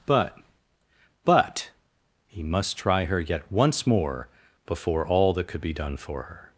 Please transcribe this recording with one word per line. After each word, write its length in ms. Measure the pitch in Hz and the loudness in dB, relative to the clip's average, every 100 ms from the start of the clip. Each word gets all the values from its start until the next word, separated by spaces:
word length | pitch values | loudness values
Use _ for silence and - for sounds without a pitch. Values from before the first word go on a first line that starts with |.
But 320 | - 135 - - _ _ _ _ _ _ _ _ | 4 2 2 -6 _ _ _ _ _ _ _ _
but 480 | - 175 - - - _ _ _ _ _ _ | 4 4 4 -6 -14 _ _ _ _ _ _
he 160 | 95 | -10
must 340 | 78 90 101 - | -2 0 0 -4
try 280 | - 95 | 0 0
her 140 | 90 95 | 0 -2
yet 320 | 82 85 - | -2 -6 -4
once 360 | 101 143 - - | 2 2 2 0
more 420 | 110 78 64 60 _ _ _ - | 2 0 -6 -12 _ _ _ -8
before 400 | 82 - 80 78 | -4 -2 -2 2
all 280 | 90 95 | 4 4
that 140 | 90 87 | 2 -4
could 140 | 82 | -6
be 120 | 82 | -6
done 240 | 80 73 71 | -6 -6 -8
for 260 | - 71 | -8 -10
her. 200 | - - - | -10 -18 -20